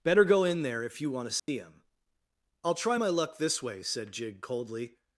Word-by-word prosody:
Better 180 +5 +8
go 195 -1 +7
in 175 -3 +1
there 120 -4 -2
if 120 - -7
you 150 -1 -2
want 125 -2 -5
to 110 - -1
see 135 0 -1
him." 80 -4 -20 0.8
"I'll 170 0 +3
try 230 +8 +1
my 225 -4 +2
luck 165 -3 0
this 155 0 +1
way," 100 -7 -7
said 105 +1 -3
Jig 110 -3 -7
coldly. 120 0 -6
130 Hz, 220 wpm, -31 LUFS, 115-170 Hz, 0.8 s, Better